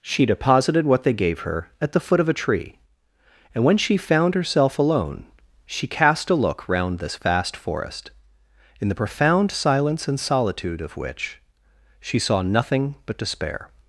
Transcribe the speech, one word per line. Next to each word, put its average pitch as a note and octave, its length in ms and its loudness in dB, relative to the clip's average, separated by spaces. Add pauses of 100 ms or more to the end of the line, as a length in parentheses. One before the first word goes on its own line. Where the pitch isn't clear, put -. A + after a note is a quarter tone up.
She - 240 0
deposited C3 600 2
what C3 180 2
they C3+ 100 2
gave F2+ 280 -2
her E2 280 -6 (100)
at D3+ 120 -4
the F3 80 2
foot F3 200 2
of E3 80 2
a D#3+ 60 0
tree, - 460 -4 (720)
and A#2 100 0
when F3 140 6
she G#3 200 0
found E3+ 380 2
herself D#3+ 440 2
alone C#3 460 0 (420)
she - 200 -8
cast D#3+ 440 2
a F#3 40 6
look G2 320 0
round F2+ 320 0
this - 160 -8
vast F2+ 420 -2
forest, - 540 -8 (680)
in G#2 80 -2
the G2 80 0
profound E3 560 0
silence D3 560 0
and C#3 100 -2
solitude G2 600 -2
of D#2 160 -8
which - 460 -10 (580)
she - 180 -4
saw G2+ 240 0
nothing C3 540 0 (100)
but A2 120 -8
despair. - 520 -8 (180)